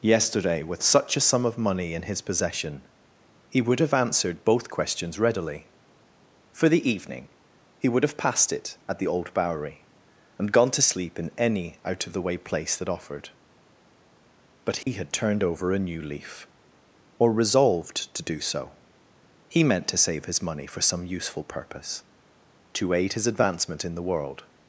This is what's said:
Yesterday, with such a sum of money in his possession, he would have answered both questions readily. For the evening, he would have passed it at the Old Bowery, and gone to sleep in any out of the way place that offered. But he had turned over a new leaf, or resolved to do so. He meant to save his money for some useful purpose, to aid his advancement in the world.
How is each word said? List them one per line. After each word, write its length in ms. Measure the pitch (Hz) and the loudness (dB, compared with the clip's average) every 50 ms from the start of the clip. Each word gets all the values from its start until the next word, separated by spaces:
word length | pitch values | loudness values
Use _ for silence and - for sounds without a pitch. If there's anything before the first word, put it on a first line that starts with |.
| - | 6
Yesterday, 600 | 107 110 110 110 - - 110 87 90 85 78 78 | 6 6 6 4 2 0 0 2 2 0 0 -2
with 180 | 82 87 - | -6 -6 -2
such 340 | - - - 139 - - - | 0 4 4 4 4 2 -2
a 60 | 147 | 2
sum 240 | - - - 123 123 | 2 2 2 2 2
of 140 | 120 - - | 0 -2 0
money 340 | 110 104 95 92 90 82 82 | 0 0 0 0 -2 -4 -4
in 80 | 82 | -6
his 220 | 87 104 101 - - | -4 -6 -6 -6 -4
possession, 640 | - 92 - 92 85 - - - 78 73 69 - - _ _ _ _ _ _ _ _ _ _ _ | -4 -2 -2 -2 -2 -2 -4 -6 -6 -8 -10 -16 -20 _ _ _ _ _ _ _ _ _ _ _
he 140 | _ - 135 | _ 0 0
would 180 | 117 117 127 123 | 2 2 2 2
have 140 | 170 147 147 | 4 2 4
answered 500 | 131 123 110 - - - 92 85 78 - | 2 2 2 0 0 0 -2 -4 0 4
both 280 | 110 110 123 - - | 4 4 4 2 -4
questions 480 | - - 78 - - - 87 85 82 98 | -4 -4 -2 -2 -4 -6 -6 -8 -2 2
readily. 480 | 110 117 110 95 85 78 73 78 - _ _ _ _ _ _ _ _ _ _ _ _ _ _ _ _ _ | 2 2 2 0 -4 -4 -8 -8 -14 _ _ _ _ _ _ _ _ _ _ _ _ _ _ _ _ _
For 180 | _ - - 156 | _ 4 6 6
the 200 | 156 170 - 131 | 6 6 4 2
evening, 400 | 110 90 - - 65 62 - - _ _ _ _ _ _ _ _ _ | 0 0 -4 -10 -12 -12 -12 -16 _ _ _ _ _ _ _ _ _
he 100 | _ - | _ 0
would 140 | 127 117 127 | 2 4 4
have 160 | - 143 - | 2 2 0
passed 340 | - - 135 120 - - - | 0 0 0 2 2 0 0
it 280 | - - - - - _ _ - | 0 -6 -6 -10 -14 _ _ -8
at 80 | 92 | -4
the 80 | - 95 | -2 -2
Old 260 | 82 82 90 85 - - | 0 0 -2 -4 -2 -2
Bowery, 500 | 98 87 87 82 78 76 71 73 - _ _ _ _ _ _ _ _ _ _ _ - | 0 0 0 -2 -4 -6 -8 -10 -14 _ _ _ _ _ _ _ _ _ _ _ -4
and 120 | 101 104 | -4 4
gone 200 | - 123 120 135 | 6 6 6 6
to 100 | - - | 4 2
sleep 380 | - - - 92 92 85 - - | 2 2 2 -2 -6 -6 -6 -6
in 100 | 85 - - | -8 -6 -2
any 400 | - 120 117 110 98 85 82 - _ - | 0 0 2 2 0 -4 -6 -12 _ -6
out 220 | 90 95 - - | -6 -6 -4 -6
of 60 | - 98 | -6 -4
the 80 | 98 | -4
way 160 | 87 90 90 | -2 -2 -4
place 380 | 87 - - 95 78 78 - - | -4 -4 -4 -4 -2 -2 -4 -6
that 120 | - - - | -4 -4 -4
offered. 400 | 90 85 - - 73 71 - - - _ _ _ _ _ _ _ _ _ _ _ _ _ _ _ _ _ _ _ _ _ _ _ _ _ _ | -4 -6 -6 -12 -12 -12 -12 -16 -20 _ _ _ _ _ _ _ _ _ _ _ _ _ _ _ _ _ _ _ _ _ _ _ _ _ _
But 120 | 110 - | -4 -4
he 160 | - - 131 113 | -2 -4 -4 -4
had 200 | 98 87 73 - | -4 -6 -6 -4
turned 300 | - 117 107 104 104 98 | 0 0 0 2 2 2
over 280 | 87 85 80 90 90 | 0 0 0 0 0
a 60 | 95 | 0
new 240 | 98 95 90 82 80 | 0 0 -2 -4 -6
leaf, 460 | 76 73 73 71 - - - - - _ _ _ _ _ _ _ _ _ _ _ _ _ _ _ | -6 -8 -8 -10 -10 -14 -16 -18 -18 _ _ _ _ _ _ _ _ _ _ _ _ _ _ _
or 120 | 120 117 | 4 4
resolved 840 | 110 110 113 104 127 131 139 120 92 85 82 - - - - - _ | 6 4 2 4 6 6 6 6 4 2 -2 -4 -6 -6 -6 -6 _
to 80 | - 82 | -8 -6
do 160 | - 80 76 | -4 -6 -4
so. 320 | - - - 73 65 - - _ _ _ _ _ _ _ _ _ _ _ _ _ _ _ | -4 -4 -4 -6 -6 -8 -16 _ _ _ _ _ _ _ _ _ _ _ _ _ _ _
He 140 | - 165 160 | 2 4 4
meant 240 | 139 101 87 - - | 4 4 2 0 -2
to 80 | - | 0
save 280 | 90 - - 82 76 - | 0 0 0 0 -4 -6
his 160 | - 87 - | -6 -6 -4
money 240 | 95 85 78 73 71 | -4 -4 -6 -6 -10
for 160 | 71 - - | -10 -4 -2
some 240 | - - - 87 90 | 0 0 0 -2 -6
useful 380 | 87 92 87 - - - - 76 | -6 -8 -6 -8 -8 -8 -8 -10
purpose, 640 | - - - - - - 67 - - - - _ _ _ _ _ _ _ _ _ _ _ _ _ _ _ | -8 -10 -10 -10 -10 -16 -14 -12 -12 -12 -12 _ _ _ _ _ _ _ _ _ _ _ _ _ _ _
to 200 | - 104 90 90 | -4 0 2 2
aid 200 | 87 92 98 | 2 2 0
his 140 | - 117 107 | -2 0 -2
advancement 580 | 117 110 - 113 98 87 85 - - 80 78 - | -2 2 2 2 2 2 -2 -4 -6 -6 -6 -6
in 120 | 87 85 | -6 -6
the 120 | 85 87 92 | -6 -4 -4
world. 360 | 90 80 71 69 65 - - _ _ _ _ | -4 -4 -4 -8 -10 -14 -18 _ _ _ _